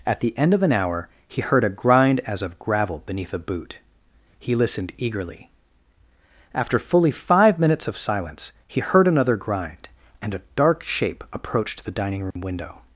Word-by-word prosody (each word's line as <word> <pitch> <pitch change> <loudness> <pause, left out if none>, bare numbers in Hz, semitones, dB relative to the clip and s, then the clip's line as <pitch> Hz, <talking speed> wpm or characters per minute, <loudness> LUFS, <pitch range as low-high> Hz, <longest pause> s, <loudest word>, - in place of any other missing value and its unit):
At - - -1
the 115 -1 -2
end 150 +8 +4
of 200 -1 +2
an 190 - +4
hour 85 -4 -1 0.2
he - - -5
heard 130 -3 +3
a 105 - +2
grind 130 +6 +4
as 100 -3 0
of 90 -2 -7
gravel 105 -7 -2
beneath 95 -2 -7
a - - -3
boot. 85 0 -8 0.6
He 120 - -2
listened 115 -6 +1
eagerly. 100 -8 -7 1.0
After - - 0
fully 170 -3 +3
five 190 - +5
minutes 160 -2 +2
of - - -5
silence 90 -8 -4 0.2
he - - -3
heard 190 0 +5
another 130 -8 +3
grind, 95 -5 -6 0.3
and 105 -1 -5
a 95 - -7
dark 160 +4 +3
shape - - -3
approached - - -4
the - - -7
dining 100 -1 -4
room 95 -2 -8
window. 90 -3 -9
105 Hz, 175 wpm, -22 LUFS, 95-140 Hz, 1.0 s, five